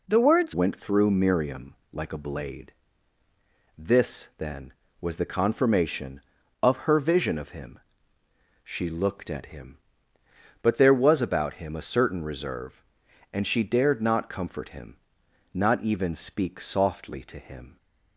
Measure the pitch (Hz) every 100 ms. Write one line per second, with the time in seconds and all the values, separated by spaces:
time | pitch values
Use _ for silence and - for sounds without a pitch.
0 | - 214 247 339 339 85 90 - - 101
1 | 104 95 95 90 73 65 69 - _ 73
2 | 78 78 73 73 71 67 64 _ _ _
3 | _ _ _ _ _ _ _ - 80 123
4 | 117 - - _ 78 69 67 _ _ _
5 | 85 80 87 - 98 110 123 104 82 -
6 | 67 67 _ _ _ _ 123 127 - 156
7 | 143 175 110 78 80 82 64 64 _ _
8 | _ _ _ _ _ _ - - 85 82
9 | 98 - - 71 - 78 65 71 _ _
10 | _ _ _ _ - _ 117 - 135 135
11 | 131 156 117 82 73 - 80 78 - 120
12 | 123 90 76 71 71 62 65 - _ _
13 | _ _ _ 101 101 120 98 120 143 123
14 | 113 113 - - 87 - - 67 57 -
15 | _ _ _ _ _ 92 104 120 110 101
16 | 90 80 - - 90 - - 98 98 -
17 | - 67 - 76 - 67 62 - _ _
18 | _